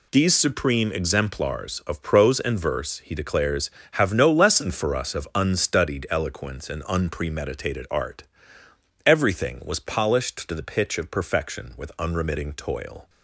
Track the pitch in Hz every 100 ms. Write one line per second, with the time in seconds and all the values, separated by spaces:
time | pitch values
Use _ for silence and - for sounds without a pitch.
0 | _ 135 170 - 151 - 135 117 110 -
1 | 85 101 104 - 69 58 50 - - -
2 | - 104 110 131 120 107 78 65 76 -
3 | - 76 76 80 71 71 - - - -
4 | 98 110 151 156 202 - 98 - 76 67
5 | 64 - 71 98 95 92 - 95 82 69
6 | - 80 78 - 69 65 - 78 - 92
7 | 90 - 82 76 71 65 - 65 64 76
8 | 64 - - _ - - - _ _ _
9 | - 156 131 87 64 62 - 85 - -
10 | 107 123 123 - - 80 73 - 104 -
11 | 78 101 90 90 - - 62 - 71 -
12 | 82 82 80 73 71 71 - 60 50 -
13 | - _